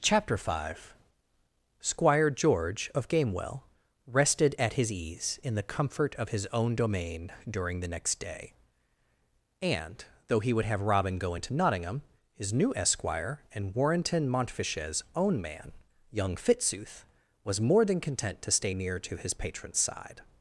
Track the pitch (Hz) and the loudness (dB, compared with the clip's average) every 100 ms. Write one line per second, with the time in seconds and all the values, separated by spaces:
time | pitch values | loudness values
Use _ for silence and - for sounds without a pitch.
0 | - 208 - 110 - 80 78 78 - - | 4 4 2 -2 0 -2 -4 -8 -14 -20
1 | _ _ _ _ _ _ _ _ - - | _ _ _ _ _ _ _ _ -4 4
2 | 160 147 156 135 160 95 82 110 - 139 | 4 6 4 4 4 4 2 -4 -4 -4
3 | - 165 127 90 - 135 - _ _ _ | 0 2 2 -2 -4 -8 -14 _ _ _
4 | - 123 147 - 147 - 117 - 113 95 | 0 2 4 4 2 4 0 2 0 -2
5 | 80 85 - - 135 107 - - 143 - | -8 -6 -6 -4 -2 -2 -2 -2 -2 0
6 | 147 - 113 107 98 117 117 117 113 95 | -2 0 -4 -4 -2 0 0 2 0 0
7 | 85 82 85 - - 98 87 90 87 85 | -4 -8 -10 -12 -8 -4 -4 -4 -4 -4
8 | - - 90 80 - _ _ _ _ _ | -4 -4 -6 -10 -14 _ _ _ _ _
9 | _ _ _ _ _ _ 185 98 80 117 | _ _ _ _ _ _ -2 -2 -4 -14
10 | - _ - 117 120 113 107 104 101 101 | -18 _ 0 0 2 2 2 0 2 2
11 | 95 92 92 85 - 135 175 95 85 127 | 2 -2 -2 -4 -4 2 2 2 -2 -8
12 | - _ _ - 98 117 233 - 87 - | -10 _ _ -8 -2 2 2 2 0 0
13 | 85 80 87 151 - 107 98 104 143 175 | -2 -4 -4 -8 -10 -6 -4 0 2 2
14 | 170 170 139 127 123 - 98 - 78 85 | 0 0 2 0 -2 -4 -4 -4 -4 -6
15 | - 165 202 143 80 76 - - - _ | -4 0 2 2 -2 -8 -14 -16 -20 _
16 | _ 104 95 87 - 240 - 98 107 - | _ -2 -2 0 2 4 2 -2 -10 -16
17 | - _ _ _ 107 98 117 202 214 180 | -20 _ _ _ -4 0 6 6 6 2
18 | 147 131 104 - - - 101 92 92 90 | -2 -2 -4 -4 0 0 0 -2 -2 -4
19 | - 82 90 - 85 - - - - - | -4 -6 -6 -4 -6 -6 -6 -2 -2 -4
20 | - - - _ | -14 -18 -20 _